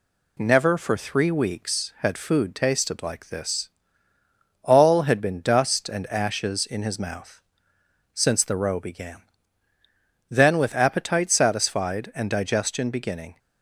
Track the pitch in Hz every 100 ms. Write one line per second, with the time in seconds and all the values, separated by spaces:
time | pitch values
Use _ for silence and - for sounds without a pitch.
0 | _ _ _ - 110 131 165 170 - 107
1 | - 135 165 160 107 87 - - - _
2 | 104 - - 156 95 - 131 135 - -
3 | 85 82 - 82 - - - _ _ _
4 | _ _ _ _ _ _ - 131 160 170
5 | 143 110 104 90 120 120 131 - - 104
6 | 92 107 104 - 101 98 - 110 104 98
7 | 90 85 - - _ _ _ _ _ _
8 | _ - - 110 - 95 98 92 90 87
9 | 87 82 _ _ _ _ _ _ _ _
10 | _ _ _ 120 143 170 131 127 127 175
11 | - 170 175 - 123 104 - 104 92 98
12 | 127 - 107 104 95 110 - - 123 120
13 | 117 87 82 - _ _